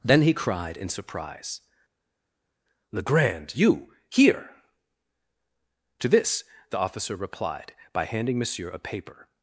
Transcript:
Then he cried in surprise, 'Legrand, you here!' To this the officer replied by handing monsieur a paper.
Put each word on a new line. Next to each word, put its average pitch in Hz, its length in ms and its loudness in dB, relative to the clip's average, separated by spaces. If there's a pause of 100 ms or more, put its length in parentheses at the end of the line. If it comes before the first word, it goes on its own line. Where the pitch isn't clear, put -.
Then 143 200 6
he 160 100 4
cried 87 440 -4
in 95 120 -8
surprise, - 720 -10 (1300)
'Legrand, 107 640 0
you 127 400 2 (140)
here!' - 420 4 (1500)
To 127 80 -2
this - 360 2 (260)
the - 80 -4
officer 98 380 -4
replied 90 580 -8 (180)
by 82 140 -2
handing 120 340 -4
monsieur 92 300 -6
a 90 100 -12
paper. - 500 -12 (140)